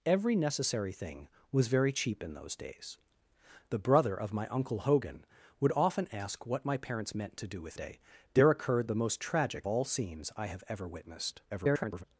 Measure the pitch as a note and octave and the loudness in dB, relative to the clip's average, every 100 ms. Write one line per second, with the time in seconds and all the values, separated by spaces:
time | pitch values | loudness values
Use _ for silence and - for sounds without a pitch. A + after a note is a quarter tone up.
0 | - F#3+ A3+ A3 D3 - C3 A#2 G2 F2 | 4 2 4 2 2 0 -2 -2 -4 -6
1 | E2+ C#2+ D2 _ _ C3+ A#2 C3 C3+ C3+ | -10 -10 -16 _ _ 2 4 4 4 0
2 | - G#2 E2+ D2 D2 - C#2 - - - | -2 -4 -6 -8 -10 -10 -10 -12 -16 -18
3 | _ _ _ _ - - _ A2+ F#2+ C#3+ | _ _ _ _ -20 -20 _ -4 6 6
4 | B2 F#2+ G#2+ G#2 A2 B2+ C3 A2 C#3 D3 | 6 -2 -4 -4 -2 -2 -2 -2 4 4
5 | E2+ C2+ - - - _ C#3 C#3+ F3 F#3 | 2 -12 -18 -20 -20 _ 0 4 2 2
6 | F#3 G#2+ G2+ - A#2 C3 C#3 C#3 - A2+ | -6 -6 -8 -8 -4 -4 -2 -4 -4 -4
7 | G#2+ G#2 G2+ - G2+ F#2+ E2 - D2+ - | -4 -4 -6 -8 -10 -8 -10 -10 -10 -12
8 | - - _ - D#3 - - A#2+ A2+ G#2+ | -20 -20 _ 6 8 6 2 0 2 0
9 | A#2 - - E3 B2+ D2 G2 A2+ C3 - | 0 -2 -2 0 0 -2 -2 -2 -2 -4
10 | G2 D#2+ D#2 - G#2 F#2 - G2+ F2+ E2+ | -4 -6 -12 -8 -8 -8 -8 -8 -6 -10
11 | - D#2+ - - _ G2+ A#2 C#3+ G#2+ G2+ | -12 -8 -10 -10 _ -2 0 2 -2 -6
12 | - | -12